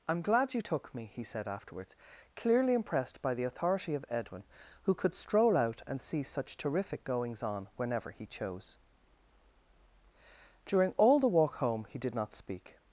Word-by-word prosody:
"I'm 165 +1 0
glad 245 +6 +3
you 240 - 0
took 155 -9 -4
me," 115 -2 -8
he 120 +2 -10
said 105 -1 -3
afterwards, 95 -1 -10 0.4
clearly 250 +2 +4
impressed 210 - -1
by 130 -2 0
the 125 - -4
authority 170 +5 -1
of 140 - -5
Edwin, 105 -5 -6 0.4
who 190 -1 +3
could 185 -2 0
stroll 220 +3 +4
out 115 0 +1
and 135 -1 -5
see 150 -3 0
such 135 0 -2
terrific 170 +7 -2
goings 120 -5 -3
on 100 -3 -4
whenever 120 -2 -3
he 110 - -13
chose. 95 -1 -7 1.9
During 185 -1 +3
all 260 +7 +8
the 255 -9 +3
walk 155 -2 +5
home 115 -4 -1
he - - -10
did 125 -2 -3
not 110 -2 -3
speak. 95 -2 -6
135 Hz, 170 wpm, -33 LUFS, 115-190 Hz, 1.9 s, all